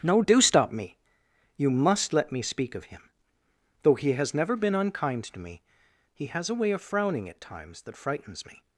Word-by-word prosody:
No; 190 +7 +4
do 220 +3 +6
stop - - +6
me. 105 -6 -10 0.6
You 140 -1 +1
must 155 +10 +2
let 150 -3 +1
me 130 -1 -5
speak 125 +3 -5
of - - -11
him. - - -22 0.7
Though 150 -2 +6
he 140 +1 -1
has 140 +1 -3
never 160 +11 0
been 210 -4 -1
unkind 150 - -3
to 95 - -14
me, 85 -1 -15 0.5
he 145 - -9
has 170 +5 -5
a 230 - -3
way 220 -3 0
of 195 -2 -3
frowning 200 - -3
at 85 - -21
times - - -16
that - - -16
frightens - - -8
me. - - -22
150 Hz, 205 wpm, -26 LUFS, 125-200 Hz, 0.7 s, do